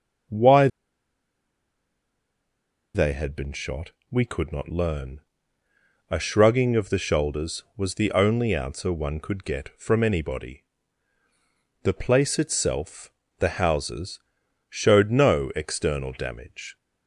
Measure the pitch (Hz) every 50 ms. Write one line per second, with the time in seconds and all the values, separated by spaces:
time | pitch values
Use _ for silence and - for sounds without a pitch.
0 | _ _ _ _ _ _ 107 107 113 127 135 143 139 135 _ _ _ _ _ _
1 | _ _ _ _ _ _ _ _ _ _ _ _ _ _ _ _ _ _ _ _
2 | _ _ _ _ _ _ _ _ _ _ _ _ _ _ _ _ _ _ - 95
3 | 78 73 69 67 73 71 71 - 69 71 71 - - - 65 69 82 - _ _
4 | _ _ 120 123 123 - - - 80 - 80 73 - - 85 85 87 82 76 71
5 | 67 65 67 73 _ _ _ _ _ _ _ _ _ _ _ _ _ _ _ _
6 | _ _ 90 82 - - - 107 104 113 120 127 127 123 117 113 101 - 98 92
7 | - - 85 76 76 76 71 73 80 85 - - _ _ _ - 98 95 - -
8 | 107 95 - 95 98 104 113 120 120 113 92 73 64 67 69 - - 92 87 78
9 | 76 71 76 76 - - 104 98 - - 71 67 - - _ _ - - 113 113
10 | 113 110 104 82 76 - 67 62 60 62 65 - _ _ _ _ _ _ _ _
11 | _ _ _ _ _ _ _ _ _ _ _ _ _ _ _ _ _ 98 92 -
12 | - - 123 135 143 - - - 156 - - - - 82 64 69 90 - - -
13 | - - _ _ _ _ _ _ 95 87 - - 92 82 78 73 69 - 58 64
14 | 90 - - - _ _ _ _ _ _ _ _ _ _ - - - 113 104 104
15 | 101 104 117 131 143 123 85 73 67 65 - 78 76 - - - - 80 73 69
16 | 67 65 64 - 65 64 58 57 55 - _ - - - - _ _ _ _ _
17 | _